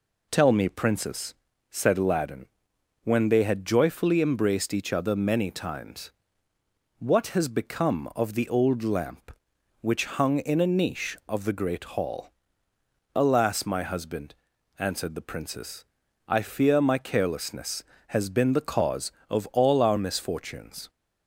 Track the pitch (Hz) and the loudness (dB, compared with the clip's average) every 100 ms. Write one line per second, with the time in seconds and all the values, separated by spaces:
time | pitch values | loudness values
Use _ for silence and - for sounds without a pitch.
0 | _ _ _ - 143 107 95 - 117 101 | _ _ _ 4 6 6 2 0 0 0
1 | - - - _ _ _ _ - - 95 | -4 -8 -12 _ _ _ _ 0 2 4
2 | 95 85 76 67 65 _ _ _ _ _ | 2 2 -2 -10 -18 _ _ _ _ _
3 | - 117 110 113 107 98 92 117 165 - | 0 2 4 4 4 -2 2 2 2 2
4 | 175 170 151 120 104 98 - 101 - 92 | 0 2 2 2 0 0 -2 -4 -2 -4
5 | 92 101 101 117 95 - 90 71 55 - | -2 0 2 0 -2 -4 -8 -8 -12 -16
6 | - _ _ _ _ _ _ _ _ _ | -18 _ _ _ _ _ _ _ _ _
7 | 117 196 - 196 151 113 - - 165 87 | 0 0 2 -2 -2 -4 -6 -2 0 0
8 | 69 - 113 107 120 123 127 123 113 98 | -6 -4 -2 -2 0 2 2 2 0 -2
9 | 73 - - - _ _ _ _ 110 113 | -4 -10 -20 -20 _ _ _ _ -2 -2
10 | - - 135 143 - 151 180 180 139 - | -2 0 2 2 0 2 2 2 0 -2
11 | - - - 107 101 101 92 87 - - | -10 -10 -6 -2 -2 -2 -2 -4 -6 -4
12 | 73 - - _ _ _ _ _ _ _ | -4 -6 -14 _ _ _ _ _ _ _
13 | _ - 143 127 110 - 104 92 87 90 | _ 2 4 4 4 0 -4 -4 -4 -6
14 | 80 82 73 - _ _ _ - 98 87 | -6 -10 -12 -20 _ _ _ -6 -4 -4
15 | 85 80 - 85 78 - - - _ _ | -6 -8 -10 -10 -8 -12 -12 -16 _ _
16 | _ _ - 113 107 - 139 147 143 131 | _ _ -2 -2 -2 2 4 4 2 0
17 | - 117 92 78 - 65 - - - _ | 0 0 0 -2 -8 -10 -10 -10 -12 _
18 | _ 113 98 95 127 135 - - 80 65 | _ -2 0 2 2 2 0 0 0 0
19 | - _ _ 107 101 - 131 139 113 104 | -8 _ _ -4 0 2 4 4 4 2
20 | 92 - - 82 - 73 55 - - _ | 0 -4 -4 -6 -8 -14 -14 -18 -18 _
21 | _ _ | _ _